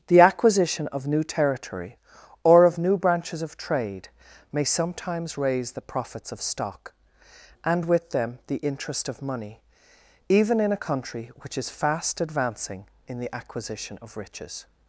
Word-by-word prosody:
The 175 0 +8
acquisition 180 -4 +6
of 140 -1 -7
new 150 +2 +1
territory, 135 - -2 0.5
or 170 +1 +10
of 175 0 +4
new 185 +4 +2
branches 175 -2 0
of 160 -2 -7
trade, 110 - -4 0.4
may 145 +1 0
sometimes 170 +1 -2
raise 130 -3 -1
the - - -9
profits - - -8
of - - -11
stock, - - -5 0.7
and 170 +1 +1
with 170 0 +1
them 120 +2 -2
the 140 - -2
interest 145 -1 -4
of 135 0 -8
money, 115 -5 -8 0.7
even 215 +4 +5
in 205 -1 +2
a 205 - 0
country 120 -7 -6
which 140 -2 -10
is 130 - -3
fast 155 +3 -1
advancing 120 - -4 0.2
in 125 -2 -9
the 120 - -7
acquisition - - -9
of - - -17
riches. - - -11
150 Hz, 155 wpm, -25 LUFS, 130-175 Hz, 0.7 s, or